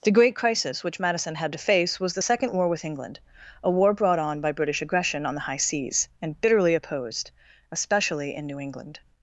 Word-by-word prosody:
The - - +4
great 235 +3 +7
crisis 225 - 0
which 175 0 -5
Madison 170 -3 -1
had 160 -2 -4
to 165 - -9
face 180 -4 +3
was 185 -1 -2
the 190 - -1
second 240 +4 +1
war 180 -1 +2
with 170 -1 -3
England, 150 -4 -9 0.5
a 180 - +3
war 195 +3 +5
brought 195 -4 +2
on 150 -2 -2
by 150 0 -1
British 150 0 -1
aggression 155 -2 -1
on - - -3
the 150 - -6
high 135 - -4
seas, 140 -3 +1
and 155 -2 -8
bitterly 210 -7 +5
opposed, 140 -8 -4 0.4
especially 165 -5 0
in 150 -1 -9
New 140 0 -9
England. 140 +2 -12
165 Hz, 210 wpm, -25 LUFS, 150-190 Hz, 0.5 s, great